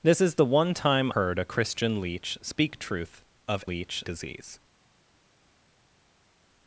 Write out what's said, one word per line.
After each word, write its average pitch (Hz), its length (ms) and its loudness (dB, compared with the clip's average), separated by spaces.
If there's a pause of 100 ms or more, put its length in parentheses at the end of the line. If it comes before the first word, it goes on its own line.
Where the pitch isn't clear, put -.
This 165 160 6
is 180 140 4
the 151 120 6
one 156 280 2
time 135 380 2
heard 90 300 0
a 90 60 -2
Christian 113 540 -2
leech 90 420 -6
speak - 360 -2
truth - 460 -8 (240)
of 101 180 -2
leech 87 380 -6
disease. - 580 -10 (2000)